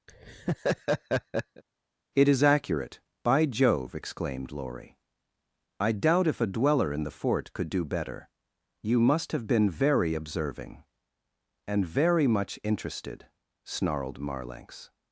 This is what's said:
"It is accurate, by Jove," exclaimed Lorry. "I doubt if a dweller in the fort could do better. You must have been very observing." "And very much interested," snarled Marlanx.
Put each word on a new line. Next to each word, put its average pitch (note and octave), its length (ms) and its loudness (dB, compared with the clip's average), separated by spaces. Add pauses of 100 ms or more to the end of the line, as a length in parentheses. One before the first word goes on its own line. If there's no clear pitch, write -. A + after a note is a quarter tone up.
(2250)
"It C#3 120 6
is C3+ 160 4
accurate, F#2 560 0 (240)
by C#3+ 220 4
Jove," G#2+ 500 2
exclaimed C2+ 560 -6
Lorry. B1 440 -10 (840)
"I A2 120 2
doubt E3 360 2
if C3+ 120 -2
a A#2+ 60 2
dweller A2 460 2
in D2 100 -2
the D2+ 80 -2
fort G2 440 -2
could F2 140 -4
do F2 160 0
better. D2+ 460 -6 (540)
You A#2 160 2
must C#3+ 320 2
have A#2+ 160 -4
been A2 200 4
very F#2 460 2
observing." D2+ 720 -6 (840)
"And G#2 200 0
very D3+ 400 2
much G2+ 360 0
interested," E2+ 680 -4 (360)
snarled C#2 540 -4
Marlanx. B1+ 720 -8 (200)